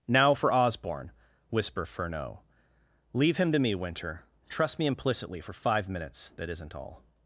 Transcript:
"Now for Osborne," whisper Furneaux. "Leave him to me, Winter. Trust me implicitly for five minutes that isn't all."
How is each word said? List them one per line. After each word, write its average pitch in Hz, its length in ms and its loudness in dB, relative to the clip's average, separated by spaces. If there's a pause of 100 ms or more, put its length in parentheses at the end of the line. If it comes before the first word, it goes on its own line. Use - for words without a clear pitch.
"Now 135 260 6
for 139 200 4
Osborne," 107 600 0 (380)
whisper 101 360 -2
Furneaux. 76 540 -6 (720)
"Leave 147 260 2
him 170 140 2
to 156 60 4
me, 120 160 4
Winter. 85 500 -6 (240)
Trust - 300 -2
me 160 80 0
implicitly 117 540 -2
for 85 160 -12
five 107 360 0
minutes 87 480 -6
that 85 120 -6
isn't 82 260 -8
all." - 280 -14 (240)